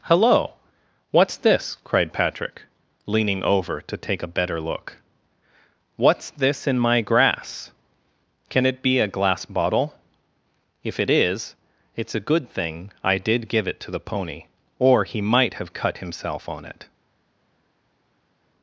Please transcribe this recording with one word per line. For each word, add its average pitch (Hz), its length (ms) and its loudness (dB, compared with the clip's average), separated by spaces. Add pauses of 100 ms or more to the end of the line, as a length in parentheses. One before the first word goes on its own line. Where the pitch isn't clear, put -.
"Hello! 175 480 2 (580)
what's 180 260 4
this?" - 460 2
cried 90 280 0
Patrick, - 520 -4 (420)
leaning 104 380 0
over 90 380 0
to - 160 -8
take - 260 -4
a 87 40 -6
better 90 320 -2
look. - 380 -6 (1000)
"What's 139 360 2
this 139 340 0
in 127 140 2
my 120 220 4
grass? - 720 0 (800)
Can 127 160 2
it 131 160 0
be 127 180 2
a 110 80 2
glass 95 380 0
bottle? 98 500 0 (880)
If 110 160 -4
it 101 100 0
is 110 460 0 (400)
it's 117 200 -6
a 110 40 -2
good 143 300 -2
thing 85 420 -6 (120)
I 95 140 2
did 113 300 0
give 107 200 0
it 85 140 -6
to - 100 -10
the 90 80 -4
pony, 82 460 -8 (340)
or 127 240 6
he - 180 -6
might 117 340 2
have - 180 -10
cut - 260 -2
himself 85 500 -8
on 76 160 -8
it." - 220 -18 (1800)